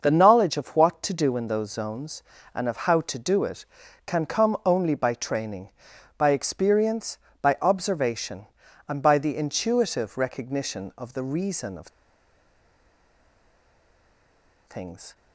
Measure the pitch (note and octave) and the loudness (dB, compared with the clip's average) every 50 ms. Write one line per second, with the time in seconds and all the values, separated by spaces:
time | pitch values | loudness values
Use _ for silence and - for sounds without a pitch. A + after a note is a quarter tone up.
0 | - D3 D3+ E3 F#3 G#3 A#3 A#3+ G#3+ D#3+ - D3+ C3 - - D#3+ D#3 F3 - _ | 4 4 6 8 8 8 8 8 4 2 0 -4 -6 -2 4 4 4 4 2 _
1 | - - F#3 D#3+ D#3+ C3+ B2 A#2+ A#2 G#2+ A2 A2 G#2+ G2+ - A#2 G#2+ G#2+ G#2+ A#2+ | -8 -6 -2 0 0 0 0 -2 -2 -2 -2 -2 -2 -4 -6 -6 -6 -6 -6 -8
2 | D3 D#3 - - _ _ - - - - _ - B2 B2 A2+ - - - E3+ E3 | -10 -10 -12 -14 _ _ -20 -20 -20 -12 _ -4 -4 -4 -4 -2 0 2 2 2
3 | D#3 - - B2+ A#2+ - G3 G3+ C3+ F2+ E2+ - - _ _ - - - - _ | 2 -2 -10 -8 -2 0 0 0 0 -2 -4 -8 -14 _ _ -20 -20 -20 -20 _
4 | _ - - E3 D#3+ - - - A3 G#3+ G#3+ - _ F#3+ F3 F#3 F3+ E3 D3 - | _ -4 -2 -2 -2 -2 2 2 2 2 2 0 _ 2 2 2 2 0 0 0
5 | - A#2+ A#2+ _ - - C3+ A2 A2 G#2+ G#2 F2+ F#2+ - _ _ - - - - | 0 -2 -2 _ -6 -4 -4 -4 -4 -6 -8 -10 -12 -14 _ _ -20 -20 -20 -20
6 | - _ _ _ D3+ D3 C#3+ C#3 - - - - G3 G3+ G#3 G#3+ G#3+ A3 A3+ A3+ | -20 _ _ _ 4 4 4 2 0 -6 -2 0 2 2 4 4 2 0 -2 -4
7 | - - - _ _ _ _ _ - C#3+ C#3 - - F3+ G3 F#3+ - - F#3+ D3+ | -6 -10 -12 _ _ _ _ _ 0 0 0 2 2 2 2 2 0 -4 -2 0
8 | C3+ A#2+ A#2 - - - F#2+ F#2 G#2 _ _ _ _ - - - _ - D3 C#3+ | 0 -2 -2 -4 -10 -10 -10 -12 -14 _ _ _ _ -20 -20 -20 _ -8 -8 2
9 | C3+ D3+ D3 D3 C3+ D#3 C3+ - D3+ C#3+ - - - A3+ A#3+ B3 A3+ - - C3+ | 4 4 4 6 2 -2 -2 -2 -4 -4 -4 -4 -2 0 2 2 0 0 -2 -4
10 | A2+ G#2 - C3 B2+ B2+ - - A#2 B2+ C3+ C#3 C3+ - - G2+ F#2+ - _ - | -4 -4 -2 -4 -4 -4 -4 -10 -8 -6 -6 -4 -4 -6 -8 -8 -10 -10 _ -12
11 | B2 A#2+ - C3+ C3 C3 C#3+ E3+ F#3+ G3 F3+ - - G#2 F#2 D#2+ - - _ _ | -14 -10 -8 -8 -6 -4 -4 -4 -4 -4 -6 -6 -8 -8 -10 -12 -14 -18 _ _
12 | _ _ _ _ _ _ _ _ _ _ _ _ _ _ _ _ _ _ _ _ | _ _ _ _ _ _ _ _ _ _ _ _ _ _ _ _ _ _ _ _
13 | _ _ _ _ _ _ _ _ _ _ _ _ _ _ _ _ _ _ _ _ | _ _ _ _ _ _ _ _ _ _ _ _ _ _ _ _ _ _ _ _
14 | _ _ _ _ _ _ _ _ _ _ _ _ _ _ - A2+ F#2 F2 F#2 F#2+ | _ _ _ _ _ _ _ _ _ _ _ _ _ _ -12 -10 -10 -10 -12 -16
15 | - - - _ _ _ | -18 -20 -20 _ _ _